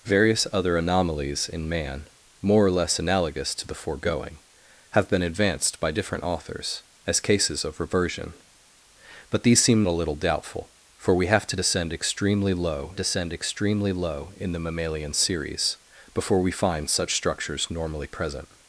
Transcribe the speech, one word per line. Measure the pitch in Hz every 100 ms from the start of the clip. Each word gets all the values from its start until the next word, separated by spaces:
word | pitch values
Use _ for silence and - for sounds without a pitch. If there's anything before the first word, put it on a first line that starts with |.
Various | 104 98 110 110 -
other | 98 90 85
anomalies | 85 92 90 76 71 71 -
in | 82 80
man, | 82 71 69 78 _ _ -
more | 95 107
or | 98
less | 90 85 -
analogous | 85 95 80 71 69
to | - -
the |
foregoing, | - - 69 85 76 - 78 _ _ - - -
have | 110 98
been | 92
advanced | 87 85 101 71 - -
by | 80
different | 78 92 -
authors, | 87 85 - - - - - _
as | - 87
cases | - 101 - 73
of | 71 -
reversion; | 80 92 87 - 80 - - _ _ _ _ - - - -
but | -
these | 120 120
seem | - 113 98
a | 85
little | 80 73
doubtful, | 85 76 - - - _ _ _
for | -
we | 90 90
have | 107 -
to |
descend | 92 - 95 82
extremely | 82 - - 101 101 98
low | 87 85 73 76
descend | 98 92 98 85
extremely | 82 - - 104 104 101
low | 90 87 73 82 -
in | 98
the | 85
mammalian | 82 82 82 78 73
series, | - - 87 - - - - _ - -
before | - - 98
we | 92
find | - 95 80 76
such | - 87 -
structures | - 73 - 73 -
normally | 82 80 76 69
present. | - 82 67 71 -